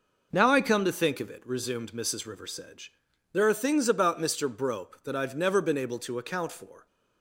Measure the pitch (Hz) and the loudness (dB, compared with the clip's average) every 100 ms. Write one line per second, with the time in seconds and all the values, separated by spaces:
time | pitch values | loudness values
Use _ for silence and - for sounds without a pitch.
0 | _ _ _ 170 240 277 - 214 190 - | _ _ _ 4 6 6 4 2 2 2
1 | 165 131 107 - 120 127 123 120 113 113 | 0 0 -8 -10 -6 -4 -4 -6 -6 -6
2 | 107 113 - 95 92 - - - - _ | -4 -6 -10 -12 -12 -12 -14 -18 -20 _
3 | _ _ _ 180 214 208 269 302 233 185 | _ _ _ 2 2 4 2 4 4 4
4 | 180 160 160 - 143 107 135 104 90 - | 2 2 -2 -2 -4 -2 -4 -4 -8 -14
5 | - 135 135 135 185 196 165 143 127 120 | -8 -4 -4 0 2 2 2 0 -2 -6
6 | - 123 123 180 165 - 95 - _ _ | -6 -8 -6 -6 -6 -8 -18 -20 _ _
7 | _ _ | _ _